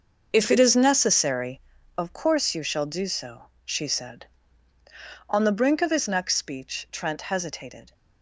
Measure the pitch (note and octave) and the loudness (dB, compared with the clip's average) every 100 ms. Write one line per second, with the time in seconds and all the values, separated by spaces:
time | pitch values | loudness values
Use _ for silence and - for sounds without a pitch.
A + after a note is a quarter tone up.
0 | _ _ _ A3 G#3+ B3 B3+ A#3+ C4+ C#4 | _ _ _ 0 4 6 6 6 4 4
1 | A3+ - D3 B2+ B2 C3 - - _ - | 2 2 0 -2 -6 -10 -20 -20 _ -8
2 | F3 - D#4+ D#4 - E3 C#3+ D#3 D3 D#3+ | -6 0 2 2 0 -4 -4 -2 -4 -4
3 | F#3+ - B2 A#2 - _ - - D3 - | -6 -6 -8 -16 -20 _ -8 -6 -4 -4
4 | B2 - - _ _ _ _ _ _ - | -6 -16 -20 _ _ _ _ _ _ -20
5 | - - - G#3 G#3+ G3+ C4 D4+ E4+ D#4 | -20 -20 -2 2 2 4 2 2 2 0
6 | - F#3 F3+ - - C3+ C3 - - - | 0 -2 -2 -4 -4 -12 -10 -12 -12 -6
7 | E3 D3+ - F#3+ F3 - C3 A2+ A#2+ _ | -4 -4 -4 -4 -4 -10 -14 -18 -20 _
8 | _ _ | _ _